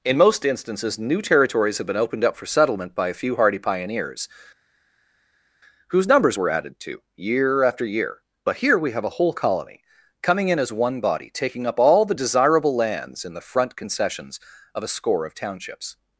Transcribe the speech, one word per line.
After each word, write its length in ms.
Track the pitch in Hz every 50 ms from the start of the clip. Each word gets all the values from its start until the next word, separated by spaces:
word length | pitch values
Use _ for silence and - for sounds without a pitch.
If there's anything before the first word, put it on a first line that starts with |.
| _
In 140 | 127 131
most 280 | 143 180 214 214 - -
instances, 520 | 139 127 113 - - 107 101 - 110 -
new 240 | - 110 123 156 202
territories 560 | 208 - 175 143 135 - - 117 107 107 101
have 80 | - 101
been 100 | 92 98
opened 280 | 104 117 - - 110 113
up 120 | 107 -
for 120 | - -
settlement 480 | - - 151 151 139 113 95 92 90 90
by 140 | - 92 90
a 100 | 90 -
few 160 | - 127 123
hardy 240 | 120 113 104 104 95
pioneers, 680 | - 110 95 92 90 98 113 110 82 69 65 - - - - - - - _ _ _ _ _ _ _ _ _ _ _ _ _ _ _ _ _ _ _ _ _ _ _ _ _ _ _ _
whose 180 | - 185 190
numbers 320 | 196 269 285 196 131 101
were 140 | 98 92 82
added 300 | 78 80 71 71 67 _
to, 200 | - - 64 - _ _ _
year 480 | - 90 104 120 131 135 135 135 135 131
after 220 | 123 - - 127
year; 320 | 107 101 110 92 62 - _ _ _ _ _ _
but 140 | - 185 -
here 200 | 233 285 262 180
we 140 | 156 135
have 140 | 110 117 101
a 100 | 98 -
whole 160 | - 175 170
colony, 480 | 151 - - 113 95 85 69 53 50 _ _ _ _ _ _ _ _ _
coming 300 | - - 180 196 196 185
in 80 | 175 151
as 120 | 127 -
one 300 | 113 107 120 123 131 123
body, 300 | 107 98 82 76 - -
taking 360 | _ - 135 127 - 120 123
up 140 | 120 113 -
all 240 | 120 143 165 202 214
the 100 | 202
desirable 640 | 196 123 135 117 - 127 131 147 160 160 147 147 131
lands 480 | 120 113 110 101 78 65 65 64 - -
in 120 | 90 82
the 120 | 85 -
front 280 | - - 127 127 123 -
concessions 640 | - - 101 - - 104 92 - - 73 67 - - - - - - _ _ _
of 100 | 110 107
a 40 |
score 400 | - - - - 117 101 82 80
of 80 | 78 _
townships. 600 | - 110 104 98 90 - - - _ - - - _ _ _ _